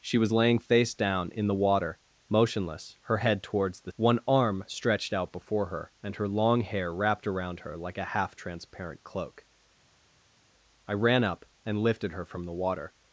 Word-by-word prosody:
"She 120 - +1
was 110 -2 +3
laying 115 +1 +6
face 120 0 +3
down 95 -6 0
in 105 -2 -2
the 100 - +2
water, 100 -1 +2 0.3
motionless, 105 -7 0
her 110 - 0
head 105 -3 +2
towards 95 -3 -2
the 90 - -11
one 120 +1 +4
arm 120 -8 +3
stretched - - 0
out - - -2
before 105 -2 -2
her, 85 -2 -8
and 100 0 -7
her 105 -1 -2
long 110 +4 +3
hair 95 -5 -3
wrapped 105 +3 +1
around 90 -3 -4
her - - -10
like 90 +1 -9
a - - -5
half - - -1
transparent 85 -1 -11
cloak. - - -9 1.4
"I 105 - -7
ran 120 +4 +5
up 95 -6 -3 0.2
and 105 -1 -2
lifted 110 -4 +1
her 90 +1 -8
from 90 +1 -10
the 85 - -9
water. 95 +1 -3
105 Hz, 185 wpm, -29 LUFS, 95-115 Hz, 1.4 s, laying